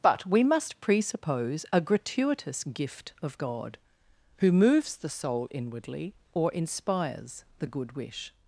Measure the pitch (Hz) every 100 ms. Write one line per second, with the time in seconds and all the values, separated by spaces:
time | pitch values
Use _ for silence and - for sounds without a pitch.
0 | 185 - 190 208 262 311 - - - 208
1 | 214 - 165 127 120 151 - 185 160 208
2 | - - 269 285 - - 156 120 143 -
3 | - _ 151 - 135 117 113 - _ _
4 | _ _ _ _ 185 180 220 302 - -
5 | 156 - 143 120 123 139 120 117 - 143
6 | 175 - _ 175 165 175 165 - - 185
7 | 156 - 123 - _ _ - 139 120 135
8 | 120 - - _